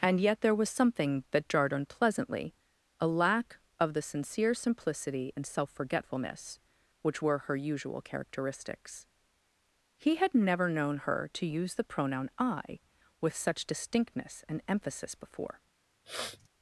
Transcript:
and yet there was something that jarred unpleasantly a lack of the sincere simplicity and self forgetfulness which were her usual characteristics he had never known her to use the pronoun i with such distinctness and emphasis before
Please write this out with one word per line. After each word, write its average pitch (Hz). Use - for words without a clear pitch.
and 185
yet 208
there 220
was 208
something 147
that 151
jarred 143
unpleasantly 143
a 165
lack 175
of 156
the 151
sincere 214
simplicity 143
and 143
self 143
forgetfulness -
which 156
were 151
her 139
usual 139
characteristics -
he 311
had 381
never 180
known 147
her 143
to -
use 165
the 233
pronoun 135
i 240
with 160
such -
distinctness -
and 156
emphasis -
before -